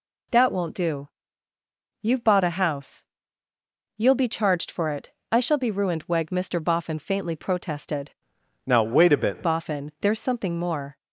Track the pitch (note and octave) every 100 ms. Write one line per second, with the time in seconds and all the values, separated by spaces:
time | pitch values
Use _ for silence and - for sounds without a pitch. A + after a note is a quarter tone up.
0 | _ _ _ A#3 B3+ F#3+ E3+ - F3 C#3+
1 | C#3+ _ _ _ _ _ _ _ _ _
2 | G#3+ B3+ A#3 G3+ F3+ E3 F3+ C#3+ - -
3 | _ _ _ _ _ _ _ _ _ -
4 | A#3 B3+ B3 - G#3 F3+ - - D#3+ C#3+
5 | - _ _ A#3 B3 D4 A#3+ G3 G3 E3
6 | - E3 D#3+ F3+ F#3 F3 D#3+ E3+ - D#3
7 | - G3 F3 D#3+ - F3+ - D3 - D3
8 | C#3+ _ _ _ _ _ - B2 A2+ B2+
9 | F3 C#3 G#2+ F#2 E3+ E3 - D3 D3 _
10 | G3+ A3 - B3 F3+ E3+ F3 D#3 C#3 -
11 | _